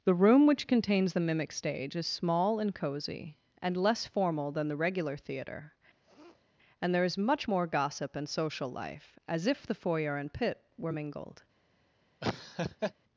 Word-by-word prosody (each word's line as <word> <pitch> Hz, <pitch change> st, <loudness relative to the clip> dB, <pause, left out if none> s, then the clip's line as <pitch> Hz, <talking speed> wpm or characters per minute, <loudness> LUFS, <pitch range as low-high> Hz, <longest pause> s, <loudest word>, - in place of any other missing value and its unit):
The 190 Hz, -2 st, +5 dB
room 230 Hz, +11 st, +9 dB
which 295 Hz, -2 st, +4 dB
contains 200 Hz, -6 st, +3 dB
the -, -, +1 dB
mimic 160 Hz, -3 st, 0 dB
stage 140 Hz, -1 st, -4 dB
is 165 Hz, -1 st, -3 dB
small 180 Hz, +5 st, +2 dB
and 210 Hz, -2 st, -1 dB
cozy, 150 Hz, 0 st, -6 dB, 0.3 s
and 180 Hz, 0 st, -1 dB
less 215 Hz, +5 st, +2 dB
formal 160 Hz, -7 st, 0 dB
than 150 Hz, +1 st, -2 dB
the 150 Hz, -, -2 dB
regular 165 Hz, -2 st, -1 dB
theater, 140 Hz, +2 st, -10 dB, 1.1 s
and 175 Hz, +1 st, 0 dB
there 180 Hz, 0 st, +4 dB
is 180 Hz, +1 st, -1 dB
much 260 Hz, +6 st, +1 dB
more 180 Hz, -6 st, +1 dB
gossip 145 Hz, -2 st, -2 dB
and 145 Hz, +1 st, -5 dB
social 150 Hz, -3 st, -2 dB
life 145 Hz, +3 st, -10 dB
as 165 Hz, +3 st, -2 dB
if 275 Hz, +1 st, +1 dB
the 230 Hz, -, -3 dB
foyer 155 Hz, -5 st, -1 dB
and 145 Hz, +1 st, -6 dB
pit 235 Hz, -, -2 dB, 0.2 s
were 165 Hz, -, -5 dB
mingled. 150 Hz, -2 st, -8 dB
170 Hz, 160 wpm, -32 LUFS, 150-195 Hz, 1.1 s, room